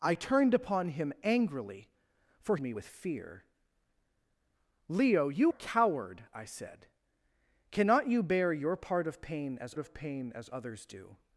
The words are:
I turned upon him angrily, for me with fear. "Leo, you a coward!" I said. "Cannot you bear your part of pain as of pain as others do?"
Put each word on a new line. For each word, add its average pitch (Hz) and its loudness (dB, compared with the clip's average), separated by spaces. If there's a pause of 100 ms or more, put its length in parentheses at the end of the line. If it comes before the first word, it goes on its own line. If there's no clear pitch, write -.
I 165 2
turned 262 4
upon 196 0
him 143 -4 (100)
angrily, 139 -2 (500)
for 202 0
me 127 -4
with 107 -6
fear. 95 -10 (1400)
"Leo, 175 4
you 269 4
a 339 6
coward!" 123 0
I 110 -12
said. - -14 (840)
"Cannot 220 4
you 240 2
bear 180 2
your 156 -2
part 175 -2
of 156 -8
pain 143 -6
as 120 -10
of - -10
pain 135 -8
as 120 -14
others 120 -10
do?" 98 -18 (180)